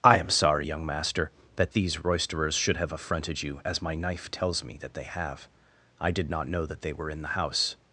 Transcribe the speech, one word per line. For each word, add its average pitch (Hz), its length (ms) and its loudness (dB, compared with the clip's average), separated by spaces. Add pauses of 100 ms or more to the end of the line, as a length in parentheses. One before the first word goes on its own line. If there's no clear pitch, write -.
"I 123 140 12
am 85 120 -2
sorry, 76 380 4
young 78 200 -4
master, 76 460 -2 (260)
that 92 160 2
these 87 320 0
roisterers 80 500 0
should 87 220 0
have 82 160 -2
affronted 80 500 -4
you, 71 220 -6
as 87 160 -2
my 80 140 -2
knife 87 360 -4
tells 90 320 -2
me 65 160 -12
that 67 140 -10
they 73 100 -8
have. 73 460 -8 (500)
I 82 120 2
did 85 180 0
not 78 180 -2
know 85 180 0
that 76 160 -10
they 78 120 -4
were 78 160 -6
in 76 120 -6
the 76 80 -6
house. - 460 0 (180)